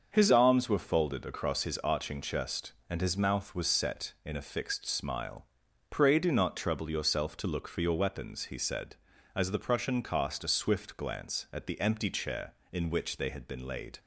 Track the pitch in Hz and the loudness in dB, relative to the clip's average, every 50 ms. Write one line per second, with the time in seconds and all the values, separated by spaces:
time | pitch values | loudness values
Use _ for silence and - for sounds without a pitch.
0 | _ _ - 214 208 202 123 117 123 127 127 127 123 - 107 92 - - 90 82 | _ _ 4 6 8 8 8 8 10 8 8 6 4 4 2 0 2 2 4 4
1 | 78 73 67 64 65 67 69 - - 73 71 - - 82 73 - - 76 78 71 | 4 4 0 -4 -6 -8 -8 -2 -2 0 0 0 -2 -4 -4 -2 0 0 0 0
2 | - - 73 71 - - - 73 65 65 - - - - - _ _ _ 90 85 | -2 -6 -6 -6 -6 -4 -4 -4 -2 -4 -6 -8 -10 -12 -20 _ _ _ -4 -2
3 | 92 90 85 98 101 98 101 101 98 - - 92 85 - - - - 67 - - | 0 0 0 0 0 2 0 0 -2 -6 -6 -4 -2 0 0 0 0 -2 -4 -6
4 | - - - _ _ 78 73 73 69 - - 80 - - - - - - - - | -10 -12 -14 _ _ -6 -6 -6 -8 -6 -6 -6 -4 -4 -8 -8 -6 -6 -6 -4
5 | - 71 64 58 57 50 50 - - _ _ _ _ _ _ _ _ _ - - | -4 -4 -4 -4 -6 -8 -12 -14 -18 _ _ _ _ _ _ _ _ _ 0 4
6 | 147 139 147 160 165 175 147 110 92 - - - - 87 80 76 82 78 78 78 | 4 6 6 4 2 2 4 4 2 2 0 -2 -2 -2 -2 -2 -2 -2 -2 -2
7 | 76 - - 78 76 76 - - - 92 76 71 - - - - 85 85 82 80 | -2 0 0 0 -2 -2 -4 -4 -4 -2 -2 -2 -4 -6 -4 0 0 2 2 2
8 | 98 98 - - 62 53 52 - - - - 64 - - 58 52 - - - _ | 0 -2 -2 -6 -10 -10 -10 -10 -10 -10 -8 -6 -4 -4 -4 -6 -6 -10 -16 _
9 | _ _ _ - _ _ _ - 92 92 98 101 - - 123 117 - - 127 123 | _ _ _ -20 _ _ _ -2 2 4 2 2 4 2 0 2 2 0 -2 -2
10 | - - 87 76 69 67 - - - 80 - - - - 104 90 - - - - | -2 0 0 0 0 0 -2 -4 -2 -2 -2 0 2 2 2 2 0 -12 -10 -6
11 | 76 65 52 50 50 - - - - _ - 76 - - 85 - 92 107 110 113 | -4 -4 -4 -6 -8 -6 -8 -8 -8 _ -8 -8 -4 -4 -4 0 0 0 0 0
12 | 113 92 - - - - 62 53 50 - _ _ _ _ - 90 85 80 80 82 | -2 -2 -2 -4 -4 -4 -4 -4 -6 -10 _ _ _ _ -4 -2 -2 0 0 0
13 | - - - - 71 65 64 69 62 - 69 64 64 65 65 62 57 57 55 - | -2 -2 -6 -4 -4 -4 -4 -6 -8 -8 -10 -8 -6 -6 -6 -8 -8 -10 -14 -18
14 | _ | _